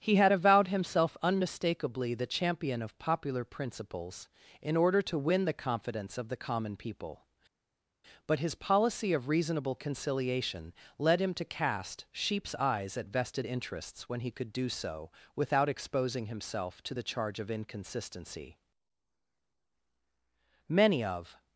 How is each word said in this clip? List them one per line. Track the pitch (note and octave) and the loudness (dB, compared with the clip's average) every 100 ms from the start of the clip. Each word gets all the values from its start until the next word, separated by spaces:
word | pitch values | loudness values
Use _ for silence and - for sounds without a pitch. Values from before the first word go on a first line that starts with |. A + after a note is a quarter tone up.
He | - | 6
had | G3+ G3 | 6 8
avowed | G3 F#3+ G3 F#3+ | 6 8 6 6
himself | G3 F3 E3+ D#3+ - | 0 2 2 2 2
unmistakably | F3 F#3+ F3+ - F3 E3+ C3+ B2 A#2+ | 0 2 0 0 0 0 -4 -2 -2
the | A#2 B2 | -2 -2
champion | - F3 F3 D3+ A#2+ | 0 0 0 -2 -2
of | A2 _ | -6 _
popular | - E3 D3 B2+ | -2 -2 0 -4
principles | A#2+ - C3+ - G#2+ F2+ F2 - - _ - - | -4 -6 -6 -6 -8 -8 -8 -12 -18 _ -20 -10
in | D3+ E3 | -2 4
order | F3 G3 | 4 4
to | G3 D#3 | 0 -2
win | C#3 F#3 | 2 2
the | F#3 - | 2 -2
confidence | C3 A#2 - G#2+ G2 - | -2 -2 -2 -6 -6 -8
of | A2+ | -6
the | B2 | -8
common | - A#2 A2 G2+ | -2 -2 -2 -6
people, | A2+ G#2 E2 D2 _ _ _ _ _ _ _ _ - - - | -8 -8 -10 -12 _ _ _ _ _ _ _ _ -20 -18 -2
but | D3+ | 0
his | D#3+ | 0
policy | - - G3 A#3 - G#3 | -4 2 4 4 0 0
of | D#3 B2 | 0 2
reasonable | D#3 D#3+ D#3+ C3+ | 2 2 0 -2
conciliation | B2+ C#3+ C#3 - C3+ B2+ B2+ - F2 D#2+ - - - | -4 -4 -4 -2 0 0 0 -2 -6 -10 -16 -20 0
led | D3+ E3+ | 2 4
him | F#3+ | 2
to | F3+ | -4
cast | E3 - D3 G#2 F#2+ - - | -8 -2 0 0 -6 -14 -14
sheep's | - - G3+ - | -6 -4 -4 -4
eyes | - C3+ A2 G2 B2+ | -2 0 0 -2 -6
at | |
vested | G2+ B2 B2 - | -2 -2 0 -4
interests | A#2+ B2 - E2+ - - - | -2 -4 -4 -8 -8 -14 -8
when | A#2+ | -4
he | B2 | -4
could | - A#2 | -4 -6
do | B2+ B2+ | -2 -2
so | - F#2 D#2 D#2+ - - | -2 -6 -8 -10 -16 -12
without | - D3 C#3 C#3+ | -4 2 4 2
exposing | C3 - C#3 B2+ B2 A2 | 0 -2 -2 0 -2 -6
himself | A2 - G#2+ F2+ - | -8 -6 -4 -4 -8
to | - | -8
the | C3 | -6
charge | - - G#2+ G#2 | -4 -4 -4 -4
of | G#2 | -4
inconsistency. | A2 A2 G#2+ F#2+ A#2+ - F#2 E2 E2 C2 - _ _ _ _ _ _ _ _ _ _ _ _ _ _ _ _ _ _ _ _ - | -4 -6 -10 -8 -8 -8 -12 -12 -12 -14 -18 _ _ _ _ _ _ _ _ _ _ _ _ _ _ _ _ _ _ _ _ 0
Many | E3+ G#3+ D3+ | 6 6 6
of | G#2 F2 F2 - _ | 2 -2 -6 -18 _